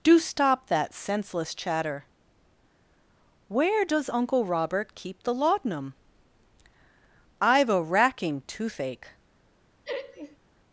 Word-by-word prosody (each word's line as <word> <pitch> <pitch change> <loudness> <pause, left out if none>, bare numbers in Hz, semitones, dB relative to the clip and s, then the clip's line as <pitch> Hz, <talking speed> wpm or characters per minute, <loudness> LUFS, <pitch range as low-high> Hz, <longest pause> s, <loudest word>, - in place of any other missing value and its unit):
Do 335 +1 +10
stop 270 -5 +2
that - - -1
senseless 195 -5 -4
chatter. 160 -5 -4 1.4
Where 360 - +2
does 305 -5 -1
uncle 240 0 +1
Robert 175 +4 -2
keep 185 +1 -13
the 240 - 0
laudanum? 245 - 0 1.5
I've 265 +2 +6
a 185 -5 +2
racking 175 - +2
toothache." 140 - -7
215 Hz, 90 wpm, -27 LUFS, 165-265 Hz, 1.5 s, Do